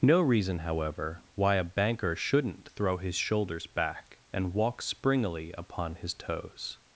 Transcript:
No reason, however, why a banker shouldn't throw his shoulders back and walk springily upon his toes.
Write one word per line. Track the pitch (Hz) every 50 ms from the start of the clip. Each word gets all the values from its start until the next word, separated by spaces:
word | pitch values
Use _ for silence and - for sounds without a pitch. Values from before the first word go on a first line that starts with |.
| -
No | 131 160 185
reason, | 175 135 120 110 95 95 90 80
however, | 80 85 80 80 78 78 76 - 78 78 82 - - - _
why | 98 98 98 101
a | 95 87
banker | 85 - 98 101 110 117 110 - 87 82
shouldn't | - - - - 143 139 104 85 - - -
throw | - - 104 95 92
his | 87 92 92 87
shoulders | - - - 107 107 104 90 85 82 -
back | - - 87 82 78 78 - - _ - _ _ _ -
and | 95 95 92 92
walk | 104 110 120 123 -
springily | - - - - - 135 135 131 117 92 82 80 80 82 -
upon | - 85 _ - - 87 82 85
his | - - 85 -
toes. | - - - 82 80 - - - - - - - - _ _ _